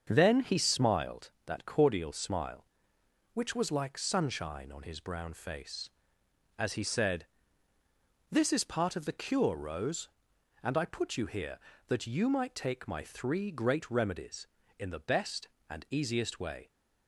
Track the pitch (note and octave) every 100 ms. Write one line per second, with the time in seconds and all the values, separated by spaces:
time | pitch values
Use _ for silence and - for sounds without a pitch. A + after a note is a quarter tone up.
0 | - A#2 F#3 B3 B3 F#3+ - - A#2+ F2+
1 | B1+ A#1+ - _ - D#2+ - - D3 G2
2 | D#2 - - F#2 C2+ B1 _ _ _ _
3 | _ _ _ A3+ B3 B3 G#3+ D3 C#3 -
4 | - G3 C#3+ - E2 C#2+ C2+ C#2+ D2+ D#2
5 | - E2+ E2 E2+ - D2 C2+ - - _
6 | _ _ _ _ _ - G#2+ - G2+ -
7 | G2+ F2 - _ _ _ _ _ _ _
8 | _ _ _ D4+ D4+ C#4 - - F3 F3+
9 | D#3 - - C4+ G3+ D2 D2 E2 A#2+ E3+
10 | - _ _ _ _ _ A2+ D3 E3 -
11 | F4 - G2 G2+ D2 C2 - - _ B2+
12 | A#2+ C3 B3 C4+ B3 - B2+ B2+ - D#2+
13 | - - B2 F3 G#3 C#3+ A#2 D3+ - A#2
14 | G#2 D#2+ C2 - - _ _ - F#2+ E2
15 | - D#3 - - - _ _ D#2 - C#3
16 | B2+ A#2 A2+ - E2+ C2+ - _ _ _